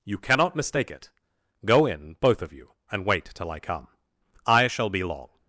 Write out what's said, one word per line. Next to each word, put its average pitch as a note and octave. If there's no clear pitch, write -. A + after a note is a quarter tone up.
You G2+
cannot D3
mistake C#3+
it. C#2
Go B2
in, D#2
both B2
of E2
you, C2
and F#2+
wait G2
till E2+
I D#2
come. -
I A#2+
shall A2+
be F#2+
long." C#2+